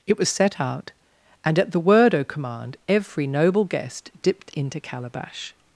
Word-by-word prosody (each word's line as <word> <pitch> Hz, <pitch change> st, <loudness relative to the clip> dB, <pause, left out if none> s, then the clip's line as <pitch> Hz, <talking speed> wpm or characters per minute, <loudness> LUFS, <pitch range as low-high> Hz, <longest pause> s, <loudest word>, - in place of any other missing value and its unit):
It 210 Hz, +1 st, +3 dB
was -, -, +2 dB
set 195 Hz, 0 st, +1 dB
out, 135 Hz, -3 st, -5 dB, 0.5 s
and 155 Hz, +1 st, +1 dB
at 195 Hz, +2 st, +2 dB
the 180 Hz, -, +1 dB
word 215 Hz, +7 st, +7 dB
o' 145 Hz, -, +2 dB
command 125 Hz, -2 st, -9 dB
every 195 Hz, -7 st, 0 dB
noble 175 Hz, +10 st, +3 dB
guest 125 Hz, -8 st, -7 dB
dipped 185 Hz, -, -2 dB
into 145 Hz, 0 st, -6 dB
calabash. 125 Hz, -4 st, -11 dB
155 Hz, 165 wpm, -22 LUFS, 135-195 Hz, 0.5 s, word